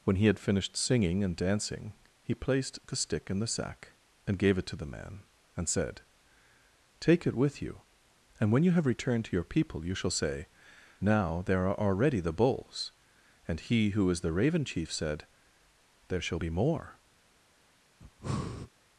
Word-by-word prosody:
When 100 - +3
he 105 +4 +3
had 105 - +6
finished 100 -3 0
singing 100 -6 +3
and 90 -4 -1
dancing 105 +4 -2 0.3
he - - -2
placed 135 +1 -2
the - - -7
stick 135 - -2
in 95 0 -1
the 115 - -2
sack - - -5 0.3
and 100 -3 -1
gave 100 0 +5
it 90 - -2
to - - -6
the - - -9
man - - -13 0.3
and - - -3
said, - - -1 1.0
"Take 165 +2 +5
it - - 0
with 140 +3 +1
you, - - -9 0.6
and 110 -1 +3
when 130 +7 +6
you 185 - +6
have 175 -4 +3
returned 120 -1 0
to - - -4
your 90 - +1
people 85 - -1
you 90 - -3
shall - - -2
say, 70 - -1 0.5
'Now 95 -4 +2
there 95 -1 +2
are 100 - -1
already 105 +5 +3
the 85 -2 -2
Bulls, - - 0 0.5
and 80 - -3
he 105 +5 +2
who 100 -3 +3
is 90 -1 0
the 85 -3 -1
Raven 145 - +3
chief 85 -9 -5
said, 75 -2 -3 0.8
"There 90 -2 -3
shall 85 0 -2
be 85 0 -4
more. 135 - -1
100 Hz, 175 wpm, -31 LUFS, 90-120 Hz, 1.0 s, had